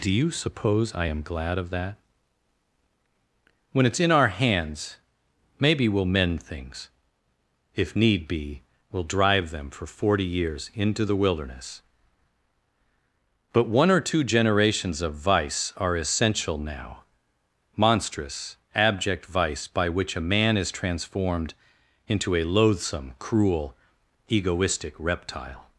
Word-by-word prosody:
Do 95 - 0
you 140 - +2
suppose 110 -8 -1
I 85 -1 -2
am 75 -2 -3
glad 85 +3 -4
of 90 -2 -6
that? 90 +3 -6 1.8
When 130 -1 +4
it's 120 +6 +1
in 170 -1 +4
our 145 -5 +7
hands, 85 - -1 0.6
maybe 140 -5 +4
we'll 100 -2 0
mend 90 -4 +1
things... 65 0 -13 0.9
if - - -2
need 105 -6 +3
be, 75 -4 -7 0.3
we'll 90 -3 -5
drive 95 -3 +3
them 75 -4 -10
for - - -13
forty 105 -2 0
years 85 -5 -4
into 105 +2 -1
the 105 -1 0
wilderness... 75 -10 -3 1.7
But 115 0 +3
one 140 - +5
or 185 -2 +6
two 160 -3 0
generations 105 - +2
of 80 -3 -4
vice 75 -1 0
are 90 -2 -1
essential 95 +5 +1
now; 70 -5 -11 0.8
monstrous, 110 -3 0 0.2
abject 105 -3 +2
vice - - -2
by 90 -1 -1
which 95 +2 -3
a 85 -3 -4
man 110 +4 +3
is 90 -3 -1
transformed 85 -2 -4 0.5
into 95 -3 -1
a 85 - +1
loathsome, 90 -8 +1
cruel, 90 - 0 0.5
egoistic 95 -3 0
reptile. - - -6
95 Hz, 125 wpm, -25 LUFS, 85-110 Hz, 1.8 s, our